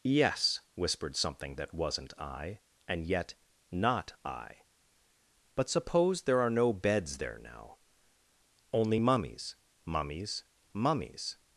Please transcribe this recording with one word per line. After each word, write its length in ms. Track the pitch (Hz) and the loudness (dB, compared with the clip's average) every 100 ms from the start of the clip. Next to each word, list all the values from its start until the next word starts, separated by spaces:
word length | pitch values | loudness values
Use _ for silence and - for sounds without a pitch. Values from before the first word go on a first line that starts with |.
Yes," 580 | 127 143 127 - - - _ | 4 4 4 4 0 0 _
whispered 400 | - 85 - 76 | -2 -2 -2 -4
something 400 | - 82 73 71 | -2 -2 -4 -10
that 180 | 69 71 | -8 -8
wasn't 400 | 82 78 - 67 - | -4 -4 -4 -8 -10
I, 440 | 73 65 80 107 _ _ - | -10 -8 -8 -10 _ _ -4
and 180 | 87 | -4
yet 300 | 80 90 - - _ _ _ | 0 0 0 -12 _ _ _
not 420 | 90 113 117 - - | 0 2 0 -4 -12
I; 340 | 71 62 55 - _ _ _ _ _ _ _ _ _ - | -10 -10 -12 -18 _ _ _ _ _ _ _ _ _ -2
"but 140 | 135 | 0
suppose 520 | 170 - 170 180 185 | -2 2 4 4 2
there 180 | - 127 | 2 4
are 100 | 120 | 4
no 220 | 117 120 | 4 4
beds 460 | 101 101 107 78 69 | 4 2 2 0 -6
there 220 | 62 55 | -8 -8
now. 380 | 57 57 55 - _ _ _ _ _ _ _ _ _ | -16 -16 -18 -20 _ _ _ _ _ _ _ _ _
Only 280 | 113 110 110 | 2 4 4
mummies, 580 | 117 127 67 55 - - _ _ | 4 4 0 -8 -14 -14 _ _
mummies, 600 | - 80 73 78 104 - _ _ _ | -4 -2 -2 -6 -8 -10 _ _ _
mummies!" 680 | 101 131 147 64 - - - _ | -2 0 0 -4 -10 -12 -14 _